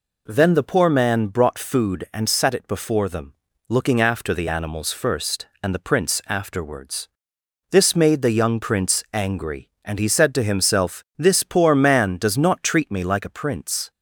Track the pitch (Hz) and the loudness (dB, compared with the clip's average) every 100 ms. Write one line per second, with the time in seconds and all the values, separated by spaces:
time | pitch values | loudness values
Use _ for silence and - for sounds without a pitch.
0 | _ _ - 110 170 160 127 190 175 139 | _ _ -4 2 4 4 2 2 4 4
1 | 120 117 107 107 123 - - 131 107 87 | 2 2 0 2 2 2 -2 0 0 -4
2 | - 110 110 - 139 101 - 98 - 107 | -8 -6 -2 0 0 -2 -6 -8 -2 -2
3 | 98 85 71 _ _ _ _ 127 139 117 | -2 -6 -12 _ _ _ _ 0 2 2
4 | 113 117 - 85 82 82 80 80 76 - | 2 0 -4 -2 -2 -4 -4 -6 -8 -4
5 | 123 76 - - - _ 101 90 - 135 | -4 -4 -4 -8 -12 _ -6 -6 -2 -2
6 | 85 - - 101 92 92 76 71 71 - | 0 -6 -4 -8 -6 -10 -10 -14 -12 -12
7 | - _ _ _ _ _ _ 185 196 170 | -12 _ _ _ _ _ _ 2 4 2
8 | 156 151 123 110 113 113 - 104 92 - | 2 4 0 2 0 -2 -2 -2 0 -2
9 | - 107 98 95 78 69 - _ - 104 | -4 -4 -4 -4 -6 -10 -14 _ -8 -2
10 | 107 - 156 135 107 98 - 101 90 - | -2 2 2 2 -2 0 0 2 0 -4
11 | _ - 165 185 - 185 170 139 143 135 | _ 0 2 2 0 2 4 4 4 4
12 | 101 90 110 110 170 170 - 165 - 98 | 2 0 -2 2 0 0 0 -2 -2 -4
13 | 90 101 - - 147 95 - - - _ | -2 -2 -4 -8 -6 -6 -6 -8 -8 _